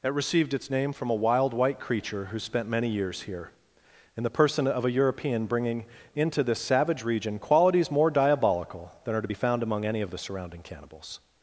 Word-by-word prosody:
It 130 +1 0
received 145 +1 +1
its 135 0 -4
name 135 +1 -1
from 130 -3 -6
a 115 - +2
wild 120 +4 +2
white 130 +3 +1
creature 105 -4 -4
who 110 +3 -7
spent 110 +1 -3
many 115 +1 -1
years 100 -4 -4
here; 90 -4 -10 0.7
in 115 - -5
the 120 - -1
person 150 +1 +3
of 125 -2 0
a 125 - +2
European 130 -2 0
bringing 115 0 -2 0.3
into 150 -1 +1
this 120 -3 -1
savage 145 +1 +1
region 110 -2 -2
qualities 170 - +4
more 150 +3 +4
diabolical 135 - +1
than 115 - -4
are 110 - 0
to 105 - -6
be 105 0 -4
found 120 +4 0
among 105 -2 -2
any 110 0 -2
of 100 -4 -4
the 90 - -9
surrounding 90 -3 -9
cannibals. - - -14
120 Hz, 205 wpm, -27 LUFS, 105-140 Hz, 0.7 s, qualities